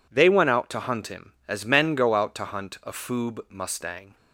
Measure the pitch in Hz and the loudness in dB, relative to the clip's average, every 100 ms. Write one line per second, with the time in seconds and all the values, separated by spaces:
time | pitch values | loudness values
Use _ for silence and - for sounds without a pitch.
0 | _ 117 175 196 151 123 - 117 123 117 | _ 4 6 6 4 2 0 -8 -4 -6
1 | - 92 - _ - 101 101 139 160 139 | -6 -14 -16 _ -10 -8 2 2 2 2
2 | 120 107 104 - 98 101 98 - - - | 4 4 0 -4 -8 -8 -10 -14 -14 -12
3 | - 123 120 113 - 98 92 - 85 87 | -6 -4 -4 -8 -14 -10 -8 -6 -8 -10
4 | 98 98 _ | -16 _ _